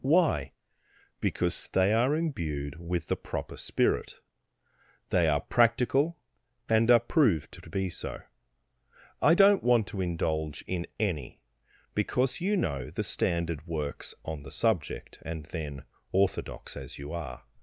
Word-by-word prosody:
Why? 140 - +3 0.7
Because 90 0 +1
they 95 +2 +3
are 125 +6 +3
imbued 80 - -3
with 85 -1 -3
the - - +1
proper - - -6
spirit. - - 0 0.9
They 85 -3 +3
are 75 -2 +2
practical 125 +7 +2 0.5
and 115 +1 +3
are 120 -1 +8
proved 115 - +2
to - - -12
be 95 -1 -1
so. - - -4 1.0
I 165 - +6
don't 200 +2 +6
want 120 -3 +4
to 95 - -4
indulge 80 -4 -1
in 90 -2 -2
any 90 - -2 0.5
because 130 +6 +1
you 200 +4 +1
know 70 - -1
the - - -2
standard 85 -2 0
works 75 -3 -3
on 80 -3 -5
the 70 - -10
subject 85 0 0
and 80 -2 -6
then 75 -4 -6 0.3
orthodox 95 +1 0
as - - -6
you 70 +2 -7
are. 65 -7 -6
90 Hz, 135 wpm, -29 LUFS, 75-120 Hz, 1.0 s, are